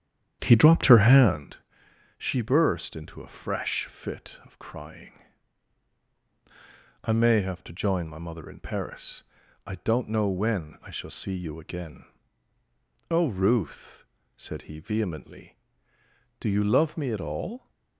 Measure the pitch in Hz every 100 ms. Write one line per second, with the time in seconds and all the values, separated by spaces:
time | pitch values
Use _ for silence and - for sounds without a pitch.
0 | _ _ _ _ - 113 - 165 - 117
1 | 104 135 113 78 71 - _ _ _ _
2 | _ _ - 131 110 143 147 85 - 80
3 | 76 78 69 - - 98 - - - -
4 | 104 76 - - - - - 80 76 80
5 | 90 - - _ _ _ _ _ _ _
6 | _ _ _ _ _ - - - _ _
7 | - 113 117 110 95 90 - 85 101 92
8 | 82 80 85 82 80 82 - 104 65 -
9 | - - _ _ _ _ - 92 - 120
10 | - 110 104 92 110 101 78 - - -
11 | 78 - - 92 85 78 78 92 82 -
12 | - _ _ _ _ _ _ _ _ _
13 | _ 165 156 92 95 120 80 - - -
14 | _ _ _ - - 76 - 78 - 107
15 | 101 78 - 87 - _ _ _ _ _
16 | _ _ _ _ 113 101 104 123 160 -
17 | 139 110 76 76 175 247 _ _ _